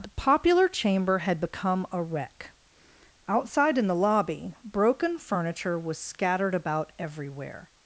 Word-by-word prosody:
The - - -14
popular 340 - +5
chamber 190 - +1
had 175 -2 -1
become 185 +2 -2
a 180 -1 -3
wreck; 165 -3 -7 0.8
outside 290 -1 +2
in 240 -5 +3
the 180 - +1
lobby 190 -3 +1
broken 245 +11 +1
furniture 175 - -3
was 160 -1 -6
scattered 185 0 -1
about 155 -3 -3
everywhere. 145 -4 -10
185 Hz, 130 wpm, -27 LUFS, 170-215 Hz, 0.8 s, popular